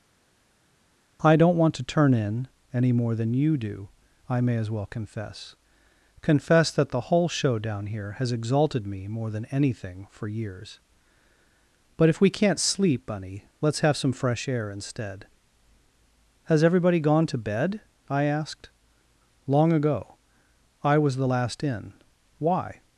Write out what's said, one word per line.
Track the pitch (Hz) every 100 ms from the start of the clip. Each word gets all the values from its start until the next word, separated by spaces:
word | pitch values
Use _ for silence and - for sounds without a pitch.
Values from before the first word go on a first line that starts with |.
| _ _ _ _ _ _ _ _ _ _ _ _
I | 156 156
don't | 165 170
want | 160
to | -
turn | 127 - 143
in, | 120 104 113 131 _ _
any | 123 127
more | 120 117
than | 113 113
you | 127 151 151
do. | 107 101 98 _ _ _ -
I | 123
may | 123 117
as | 107
well | 110 98
confess | 117 104 - 107 - - - _ _ _ _ _ -
confess | - 143 - 165 156
that | - 139
the | 127 -
whole | 175 170
show | - 143 113
down | 110 104 104
here | 107 101 101
has | 127
exalted | 120 113 139 156 135 101
me | 95 98
more | 113 113
than | 107 120
anything | 135 143 110 95 90 98
for | - 107
years. | 110 107 95 107 - _ _ _ _ _ _ _ _ _ _ _ -
But | 165
if | 156
we | 196
can't | - 214 160
sleep, | - - 196 123 -
Bunny, | 104 92 98 _ _
let's | 151 -
have | 156 143
some | 131
fresh | 120 127 117 -
air | 123 107
instead." | 101 - - 104 95 - _ _ _ _ _ _ _ _ _ _ _
"Has | - 160
everybody | 165 180 175 175
gone | 151 151
to | 160 131
bed?" | 107 107 165 214 _ _ _
I | 139
asked. | 147 147 156 - - _ _ _ _ _ _ _ -
"Long | 139 160
ago. | 160 147 123 - _ _ _ _ _ _ _
I | 143 151
was | 147 131
the |
last | 131 127 120 -
in. | 147 107 98 - _ _ _ _
Why?" | 151 180 101 - _